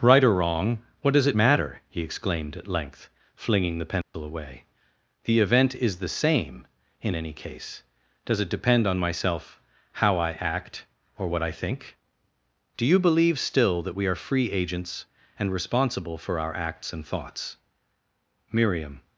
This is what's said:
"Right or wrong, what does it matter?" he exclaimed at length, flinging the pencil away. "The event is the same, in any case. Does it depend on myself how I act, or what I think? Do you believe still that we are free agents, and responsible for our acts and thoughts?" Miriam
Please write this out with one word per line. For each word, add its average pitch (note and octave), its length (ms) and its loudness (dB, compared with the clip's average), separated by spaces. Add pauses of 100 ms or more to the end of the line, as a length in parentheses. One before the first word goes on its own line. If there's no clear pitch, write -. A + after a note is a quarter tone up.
"Right B2+ 220 8
or A#2 100 6
wrong, F2+ 460 0 (220)
what C#3+ 120 2
does C3+ 140 4
it A2 100 2
matter?" G#2+ 540 2
he E2+ 140 -6
exclaimed D#2+ 520 -4
at E2+ 140 -12
length, D#2 400 -6 (260)
flinging F2+ 440 0
the D#2+ 120 -6
pencil E2+ 320 -6
away. D2+ 400 -10 (640)
"The A2+ 160 4
event B2+ 340 4
is G2+ 240 -2
the F#2 80 -6
same, G2 600 -2 (340)
in G2+ 140 -2
any D#2+ 180 -6
case. - 500 -14 (420)
Does G#2+ 140 -2
it G2 100 -2
depend A#2 380 2
on F#2 100 0
myself F2 640 -4 (320)
how G2+ 240 2
I E2 220 0
act, F2 460 -6 (320)
or F#2+ 100 -4
what E2+ 160 -2
I E2 80 -4
think? F#2+ 460 -8 (800)
Do A#2 80 0
you D#3+ 120 6
believe E3 440 2
still F#2 420 2
that E2+ 120 -6
we G2 120 0
are F#2 80 2
free B2 380 -2
agents, F2+ 520 -4 (320)
and G2+ 140 -2
responsible F#2 680 -2
for E2+ 220 -4
our D#2+ 160 -4
acts E2 380 -6
and D#2 120 -8
thoughts?" - 520 -8 (960)
Miriam E2+ 480 0 (160)